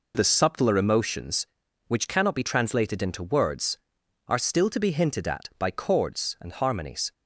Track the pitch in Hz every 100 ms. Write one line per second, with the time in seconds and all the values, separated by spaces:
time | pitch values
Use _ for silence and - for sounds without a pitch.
0 | _ - 101 - 160 - 123 98 101 110
1 | 110 - 60 - - _ _ _ _ 117
2 | - 185 196 131 123 127 113 123 110 98
3 | 95 87 90 143 92 71 - - _ _
4 | _ _ - 120 - 170 208 214 202 151
5 | 165 - 80 69 - _ 92 - - 175
6 | 82 - - - 85 - 131 107 73 -
7 | - _